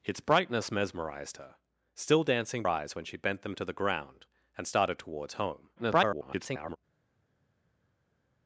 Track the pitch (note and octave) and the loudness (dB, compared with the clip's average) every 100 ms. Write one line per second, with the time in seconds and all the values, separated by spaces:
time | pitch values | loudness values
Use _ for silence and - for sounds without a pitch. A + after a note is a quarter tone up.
0 | - F#2+ - D#3+ F3+ A#2 - G#2 G2+ F#2 | -6 -6 4 4 4 -2 0 -2 -2 -2
1 | D#2+ C#2+ C#2+ - C2+ - _ _ _ - | -6 -8 -12 -12 -18 -20 _ _ _ -14
2 | - D#3 D3+ A#2+ A2 B2 G2 D#2+ D2 F2 | 4 4 6 2 0 -2 0 0 -2 -8
3 | D#2+ F2+ G2 G2+ G2 F#2+ F2+ E2+ G2 E2+ | -10 -4 -2 -2 -4 -4 -6 0 0 0
4 | C#2+ - - _ _ - F2+ G#2+ F#2+ E2+ | -4 -18 -20 _ _ -10 0 4 4 0
5 | - D2+ D2 - G2 D2 D2 - A#2 D#3+ | -6 -8 -8 -4 -4 -4 -14 -4 4 4
6 | A2 D#2 - F#2+ - C3 D#2 E2 _ _ | 4 0 -4 -6 -4 -8 -8 -12 _ _
7 | _ _ _ _ _ _ _ _ _ _ | _ _ _ _ _ _ _ _ _ _
8 | _ _ _ _ | _ _ _ _